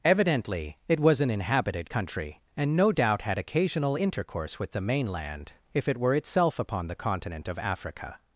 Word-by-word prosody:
Evidently 125 - +3
it 165 -1 +3
was 150 -1 +6
an 140 - +3
inhabited 100 - -1
country, 75 0 -5
and 145 +2 +1
no 205 +4 +6
doubt 105 - +2
had 100 -2 -2
occasional 155 - 0
intercourse 145 - -3
with - - -5
the 100 - -4
mainland, 95 - -3 0.2
if - - -1
it - - +1
were 125 +1 +2
itself 165 +3 +2
upon 90 -6 -3
the 90 - -7
continent 85 -6 -5
of - - -5
Africa. - - -6
120 Hz, 170 wpm, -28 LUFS, -, 0.2 s, was